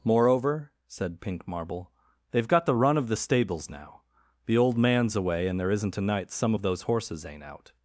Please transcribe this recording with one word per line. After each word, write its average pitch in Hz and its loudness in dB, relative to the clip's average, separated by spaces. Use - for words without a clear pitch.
"Moreover," 127 2
said 87 -8
Pink 90 -6
Marble, 87 -8
"they've 117 0
got 170 4
the 135 4
run 135 4
of 127 0
the 107 0
stables 98 0
now 73 -16
the 110 2
old 123 4
man's 120 2
away, 90 0
and 92 -2
there 92 -2
isn't 104 -2
a - -4
night 101 -2
some 113 0
of 104 0
those 92 -2
horses 87 -4
ain't 73 -14
out." 71 -18